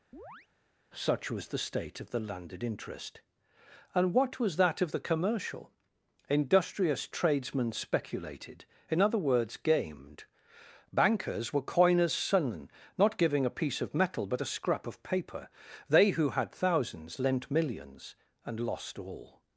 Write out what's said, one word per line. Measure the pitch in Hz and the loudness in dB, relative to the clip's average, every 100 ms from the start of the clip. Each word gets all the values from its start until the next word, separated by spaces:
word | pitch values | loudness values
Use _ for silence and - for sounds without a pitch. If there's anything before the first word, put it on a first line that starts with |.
| _ 294 587 - _ _ _ _ _ | _ -18 -16 -18 _ _ _ _ _
Such | - - 120 - | -4 -2 0 -2
was | 113 - | -6 -4
the | 135 | -6
state | - - 87 - | -4 -4 -6 -10
of | 104 | -6
the | 120 | -4
landed | 107 92 85 90 | -4 -8 -8 -6
interest; | 117 107 - 73 - - _ _ _ _ - - _ | -4 -4 -8 -10 -12 -16 _ _ _ _ -20 -20 _
and | 185 185 | 0 2
what | 196 262 - | 2 2 0
was | 220 156 | -2 2
that | 180 - | 2 2
of | 170 | 0
the | 160 | -2
commercial? | - 160 185 226 - - - _ _ _ _ _ _ | 0 0 2 -2 -6 -10 -12 _ _ _ _ _ _
Industrious | 147 135 190 - - 175 104 - | 0 6 4 4 0 0 0 -4
tradesmen | - 170 143 127 135 120 | 0 2 2 0 -2 0
speculated; | - - 147 - 101 82 73 - - - _ _ | -2 -2 -2 -2 -6 -6 -10 -14 -16 -20 _ _
in | 160 | 2
other | 208 214 | 2 2
words, | 151 123 117 - | 2 2 0 -4
gamed. | - 156 85 73 69 76 - _ _ - - - _ | 2 2 0 -10 -16 -18 -20 _ _ -20 -20 -20 _
Bankers | - 170 226 - 95 117 | 2 2 2 -2 -4 -2
were | 143 | -2
coiners; | 127 - 180 175 170 | 0 4 6 6 2
sons | - - 196 139 85 69 - - - | 0 2 2 2 -4 -10 -20 -14 2
not | 208 - | 2 4
giving | 165 143 127 | 2 4 0
a | |
piece | - 151 - | 0 -4 -2
of | 120 | -2
metal, | 151 185 - 98 | 0 0 0 -2
but | 123 | -2
a | 131 | -2
scrap | - - 143 120 | -4 -2 -2 -2
of | - | -10
paper. | - 185 - - 71 - - - - | -4 -4 -2 -12 -12 -20 -20 -20 4
They | 151 208 | 6 6
who | 165 147 | 4 2
had | 117 110 | 2 -2
thousands | - 185 165 120 85 80 - | 0 2 2 0 -6 -10 -2
lent | 131 131 - | 0 0 0
millions, | 147 156 87 69 67 - - _ _ - | 0 0 -4 -10 -16 -18 -20 _ _ -8
and | 110 | -4
lost | 117 92 - - | -2 -4 -8 -10
all. | 92 78 60 _ _ | -10 -10 -12 _ _